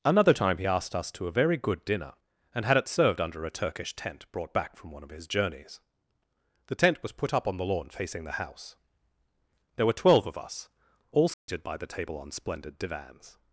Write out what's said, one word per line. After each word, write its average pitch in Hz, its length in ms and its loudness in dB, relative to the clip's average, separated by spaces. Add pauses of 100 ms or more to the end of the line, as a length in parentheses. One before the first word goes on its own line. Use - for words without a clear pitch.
Another 190 300 8
time 92 240 4
he 95 100 -2
asked 92 300 0
us 87 160 -4
to - 160 -6
a 85 40 -2
very 147 260 2
good 104 260 -2
dinner, 92 300 -4 (420)
and 117 100 -4
had 131 120 4
it - 100 0
served 123 320 2
under 82 260 -4
a 80 60 -6
Turkish - 460 -6
tent 76 340 -10
brought 85 220 -8
back - 240 -4
from 80 160 -16
one 71 100 -14
of 71 80 -18
his 80 160 -14
journeys. 87 540 -4 (880)
The - 80 -4
tent 175 280 4
was - 80 -8
put - 220 -4
up 127 160 0
on 92 80 -4
the 90 80 -2
lawn 92 240 -2
facing 87 340 -8
the 73 160 -8
house. - 380 -12 (1000)
There 113 120 2
were 113 60 4
twelve 139 320 6
of 82 120 -8
us, - 320 -12 (420)
all 156 160 4
seated - 380 -8
by 80 120 -6
the - 100 -10
table 82 300 -8
on 71 140 -12
splendid 78 480 -10
divans. 71 600 -10 (140)